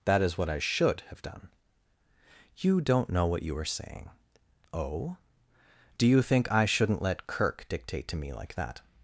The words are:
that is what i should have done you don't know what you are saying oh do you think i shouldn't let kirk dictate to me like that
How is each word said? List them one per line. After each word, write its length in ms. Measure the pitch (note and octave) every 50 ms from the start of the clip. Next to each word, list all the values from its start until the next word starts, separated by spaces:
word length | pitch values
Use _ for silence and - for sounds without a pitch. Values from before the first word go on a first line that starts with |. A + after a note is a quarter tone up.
| _
that 160 | - G2 G2
is 160 | G2 F2 E2
what 120 | - F2 D#2
i 100 | D2+ D2
should 420 | - - - - E3+ C3+ - - - -
have 120 | - -
done 280 | - - - - - - _ _ _ _ _ _ _ _ _ _ _ _ _ _ _ _ - - - _ _
you 240 | - - F#3+ F#3+ F#3
don't 280 | D3 - B2+ B2+ A#2+ -
know 160 | F#2 F2+ F2
what 180 | E2+ F2 - -
you 140 | D#2+ C#2+
are 80 | D2+ D#2
saying 440 | - - - - - - - - - - _ _ _ _ _ _ _ _ _ _ _ -
oh 440 | E2+ D2 C#2 D2+ E2+ B2 E3+ F3+ - _ _ _ _ _ _ _ _ _ _ _ _ - _ _
do 80 | - A2+
you 140 | A#2+ C3 C3
think 280 | A#2+ - C#3 B2+ A#2+ -
i 140 | G#2+ A2 A2
shouldn't 360 | G#2 - - A2+ G#2 G#2 -
let 260 | G2 F#2+ F2 - -
kirk 380 | - - - G#2 - - - -
dictate 400 | _ F#2 D#2 - - - D2 - -
to 60 | -
me 160 | D#2+ C#2+ C#2
like 240 | C2 G#1+ - - -
that 260 | - D#2 A#1 - - _ _ _ -